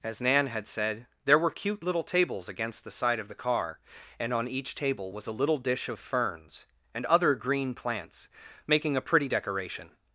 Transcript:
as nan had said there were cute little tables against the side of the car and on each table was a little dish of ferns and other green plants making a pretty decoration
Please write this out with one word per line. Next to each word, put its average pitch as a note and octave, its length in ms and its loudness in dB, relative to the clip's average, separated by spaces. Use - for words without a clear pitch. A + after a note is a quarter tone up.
as A2+ 160 -6
nan C3+ 280 2
had A2+ 200 -4
said A2 380 -4
there C#3 120 8
were E3 140 2
cute G3+ 340 -4
little E3+ 200 0
tables C3 440 0
against A2+ 360 -6
the G#2+ 80 -12
side A#2+ 280 0
of G2+ 80 -8
the G#2 80 -12
car G2+ 440 -2
and A#2+ 160 -2
on A#2 140 0
each C3 280 -4
table C3 360 -2
was G#2 160 -8
a A2 60 -4
little C#3 260 2
dish B2+ 300 0
of A2+ 100 -4
ferns F#2+ 680 -4
and B2+ 120 -4
other E3 280 6
green C3 400 0
plants - 540 -6
making D3+ 280 4
a C3 60 2
pretty D3 260 4
decoration G2 680 -4